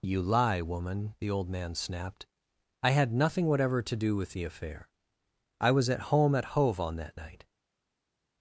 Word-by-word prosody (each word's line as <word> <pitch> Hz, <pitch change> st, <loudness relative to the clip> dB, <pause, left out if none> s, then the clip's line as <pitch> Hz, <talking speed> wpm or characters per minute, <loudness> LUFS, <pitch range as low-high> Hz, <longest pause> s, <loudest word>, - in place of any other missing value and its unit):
"You 95 Hz, -1 st, -1 dB
lie, 110 Hz, -2 st, +2 dB
woman!" 90 Hz, +5 st, -6 dB
the 105 Hz, -, -4 dB
old 100 Hz, -2 st, -2 dB
man 90 Hz, -2 st, -6 dB
snapped. 90 Hz, +1 st, -6 dB, 0.6 s
"I 125 Hz, -, +5 dB
had 135 Hz, -3 st, +3 dB
nothing 160 Hz, +6 st, +2 dB
whatever 130 Hz, -4 st, +2 dB
to 120 Hz, -, -4 dB
do 110 Hz, -2 st, 0 dB
with 95 Hz, -3 st, -4 dB
the 90 Hz, -, -6 dB
affair! 85 Hz, -, -10 dB, 0.7 s
I 115 Hz, -, +4 dB
was 130 Hz, -1 st, +4 dB
at 130 Hz, -, -4 dB
home 145 Hz, 0 st, +5 dB
at 135 Hz, +2 st, -2 dB
Hove 125 Hz, -10 st, +3 dB
on 80 Hz, -2 st, -3 dB
that 80 Hz, -2 st, -11 dB
night." -, -, -16 dB
105 Hz, 180 wpm, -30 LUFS, 90-130 Hz, 0.7 s, I